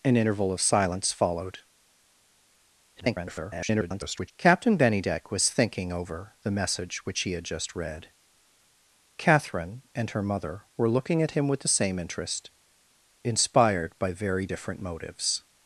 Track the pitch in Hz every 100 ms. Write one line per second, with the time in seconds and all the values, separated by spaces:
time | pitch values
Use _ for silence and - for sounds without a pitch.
0 | 139 120 110 101 95 92 - 107 95 92
1 | - - 95 85 92 - _ _ _ _
2 | _ _ _ _ _ _ _ _ _ -
3 | 120 98 87 - 82 76 80 107 90 95
4 | 80 - 92 - 180 180 247 196 123 104
5 | 92 80 - 143 - - 113 - 90 87
6 | 87 82 98 _ 107 101 92 - 87 -
7 | - - 101 87 85 80 - - 80 78
8 | - _ _ _ _ _ _ _ _ _
9 | _ - - 151 - 92 82 123 _ -
10 | 113 110 101 101 85 92 _ - 113 123
11 | - 165 156 156 143 139 - - 98 92
12 | 82 - 85 - - _ _ _ _ _
13 | _ _ 123 110 - 135 113 92 80 _
14 | 95 87 104 95 95 90 - 95 92 82
15 | 80 - - - _ _